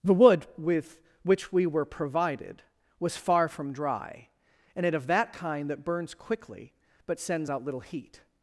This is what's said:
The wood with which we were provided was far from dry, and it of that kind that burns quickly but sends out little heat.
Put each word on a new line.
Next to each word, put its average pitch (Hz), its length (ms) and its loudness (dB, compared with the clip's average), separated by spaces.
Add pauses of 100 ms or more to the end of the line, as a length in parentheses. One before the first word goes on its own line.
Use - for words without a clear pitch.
The 190 100 4
wood 185 340 8 (100)
with 160 420 -2 (240)
which 190 300 0
we 180 140 4
were 147 180 0
provided 147 760 -4 (360)
was 170 180 -4
far 170 300 4
from 143 260 -8
dry, 135 560 -6 (460)
and 180 100 -2
it 165 100 2
of 139 120 -4
that 190 260 0
kind 147 360 -6
that 143 160 -6
burns 170 300 -4
quickly - 580 -10 (320)
but 170 140 -4
sends 156 320 -4
out 135 160 -6
little 131 160 -6
heat. - 420 -14 (200)